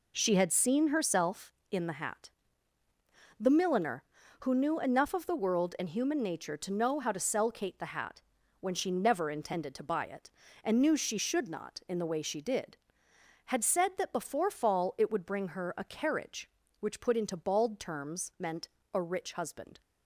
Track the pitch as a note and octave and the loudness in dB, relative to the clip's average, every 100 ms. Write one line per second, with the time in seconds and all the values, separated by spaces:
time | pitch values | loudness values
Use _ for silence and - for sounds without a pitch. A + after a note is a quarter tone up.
0 | _ - - F#3+ F#3 - B3 C#4 D#4 D#4 | _ -2 4 6 6 4 4 4 4 2
1 | D#4 G3 E3+ G#3+ - _ _ F#3+ E3+ D3 | 2 2 2 -2 -14 _ _ -2 -2 -4
2 | D3 - - _ _ _ _ _ _ _ | -6 -8 -20 _ _ _ _ _ _ _
3 | _ _ - _ A3 D4+ F4+ B3 D#3 B2 | _ _ -20 _ 4 6 6 2 0 -6
4 | _ _ - - C4 B3+ C#4+ D#4+ C4+ B3 | _ _ -20 -6 0 2 2 0 2 2
5 | C#4+ F#4 D#4+ E4 F#3+ F3+ F3 - F3+ F#3 | 2 -2 -2 -2 0 2 0 -4 -6 -2
6 | C4+ D4+ G#3 E3 - D3 - G3+ A#3+ D4 | -2 0 -2 -4 -6 -8 -4 -2 0 0
7 | B3 F#3+ - G#3+ A3+ - F#3 - E3 D#3 | -2 -2 -2 2 0 0 -8 -6 -8 -6
8 | A#2 - _ _ _ _ F#3 F3 G3 F3+ | -8 -10 _ _ _ _ -4 -4 -2 2
9 | G#3 F3+ D#3 D3+ - F3 D3 - D3+ E3 | 2 2 0 -2 -4 -6 -6 -10 -4 -4
10 | A#2+ C#3+ - _ - - - A3+ D4 D#4 | -4 -10 -20 _ -20 -8 2 4 6 4
11 | - G#3 - E4+ G3 D#3 - - - F3 | 2 -2 0 0 -2 -8 -10 -16 -6 -2
12 | E3 D#3+ D3+ D3+ D3+ B3 - - _ _ | 0 -2 -2 -4 -2 -2 -2 -18 _ _
13 | _ _ - _ - B3 - F4 F#4+ F#4+ | _ _ -20 _ -4 0 2 2 2 0
14 | F#4+ A#3 - C#4 F#4+ - A3+ F#3 F3+ - | -2 -2 -2 0 0 2 2 4 0 2
15 | A3 G#3+ E3+ G3+ F#3+ E3+ F3+ - G3 - | 0 0 -2 -4 -4 -4 -6 -6 -10 -4
16 | D#4 G#3+ - - - _ _ _ G#3+ - | -2 -2 -4 -14 -14 _ _ _ -6 -2
17 | - A#3 G#3 F3 F#3+ G3+ A#3 G#3 - D3+ | 0 0 -2 -4 0 2 2 -2 -8 -8
18 | C#3+ F3 - _ E3 D#3+ - _ _ G3 | -6 -8 -10 _ -6 -6 -10 _ _ -4
19 | E3+ F3+ - - E3 - F2+ - _ _ | -2 -4 -4 -6 -6 -8 -16 -18 _ _